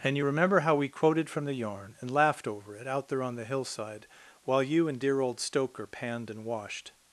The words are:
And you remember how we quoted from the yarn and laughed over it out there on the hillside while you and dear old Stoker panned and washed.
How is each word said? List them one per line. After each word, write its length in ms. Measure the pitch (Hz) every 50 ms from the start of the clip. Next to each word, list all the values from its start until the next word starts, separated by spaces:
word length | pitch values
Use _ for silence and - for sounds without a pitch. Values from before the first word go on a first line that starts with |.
| -
And 140 | 135 139
you 80 | 139
remember 380 | 143 139 143 156 175 185 196 180
how 160 | 147 160 156
we 100 | 143 143
quoted 420 | 131 - - - 160 160 160 156 -
from 160 | - 156 143
the 100 | 143 139
yarn 420 | 127 113 107 101 98 98 101 120 -
and 100 | 127 123
laughed 360 | 131 143 151 151 143 - -
over 300 | 117 107 101 101 104 104
it 100 | 104 123
out 220 | 131 135 139 135 -
there 140 | 143 131
on 120 | 131 127 120
the 100 | 120 113
hillside 640 | 107 135 135 127 - - - 107 107 107 107 - - - - - - - _ _
while 180 | - 131 135
you 240 | 135 135 156 165 165
and 120 | 156 139 120
dear 200 | 135 135 139 135
old 220 | 131 127 120 -
Stoker 460 | - - - 143 135 127 - - 107 101
panned 420 | - - 131 120 117 120 117 107
and 140 | 107 110 110
washed. 480 | 113 117 110 104 98 - - - - _ _ _ _